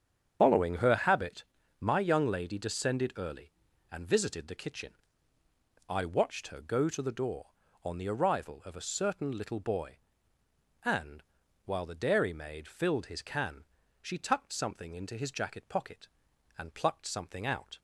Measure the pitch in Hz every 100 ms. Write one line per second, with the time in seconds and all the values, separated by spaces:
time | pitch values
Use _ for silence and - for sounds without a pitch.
0 | _ _ _ _ 214 104 87 85 123 110
1 | - 185 90 - - _ _ _ 98 160
2 | 185 156 139 92 87 101 110 - 131 127
3 | 123 - 87 71 - _ _ _ _ 82
4 | 87 214 185 85 78 90 - - 67 _
5 | _ _ _ _ _ _ _ _ - 95
6 | 90 95 - - - 69 76 120 156 147
7 | 131 113 127 76 - _ _ _ 87 87
8 | 95 110 185 135 85 71 95 85 - -
9 | 202 - 143 113 104 113 107 98 73 -
10 | _ _ _ _ _ _ _ _ 240 151
11 | 73 73 _ _ _ _ - 95 85 85
12 | 123 208 110 80 76 76 80 - 175 139
13 | - 85 - 143 107 69 - _ _ _
14 | - 185 - 277 _ - 117 - 85 87
15 | 98 113 - - 101 - _ 190 - -
16 | - _ _ _ _ - 82 - 160 -
17 | - 107 85 92 117 104 - -